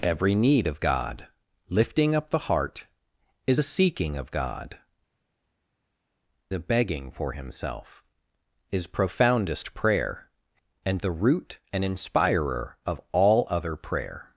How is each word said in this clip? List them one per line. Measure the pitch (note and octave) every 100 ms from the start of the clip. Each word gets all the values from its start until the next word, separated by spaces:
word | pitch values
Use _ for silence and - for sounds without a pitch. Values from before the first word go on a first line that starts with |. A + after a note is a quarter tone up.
Every | F2+ D#2+ G2
need | G2+ B2 C#3+
of | E2+ D2
God, | D#2+ C2 A#1 - - _ _ _ _
lifting | F#2 A#2+ - D3+
up | D3+ -
the | D#3 -
heart, | E2 C#2 - - _ _ _ _ _
is | - B2+
a |
seeking | - - F#3 - D#2+ C#2+
of | C2+
God, | D2+ C2 G#1 C2+ - _ _ _ _ _ _ _ _ _ _ _ _ _ _ _ _ _
a | F#2
begging | - A#2 G#2 D2+ C2+
for | - D2
himself, | C2 C2 - C#2+ A1+ - - _ _ _ _ _ _ _
is | F#2+ F2
profoundest | - F#2+ - A#2+ B2 F2+ D2 - -
prayer, | A2 G2 G#1 - - _ _ _ _ _
and | F#2+ F#2+
the | F#2+
root | E2 A2 F3+ - - _
and | G2
inspirer | F#2+ F#2 - D3 F3+ G2 D2 A#1+ A#1 -
of | - E2+ _
all | F2 G2 A2+ -
other | F2 E2 D#2
prayer. | - D#2 G1+ G1+ -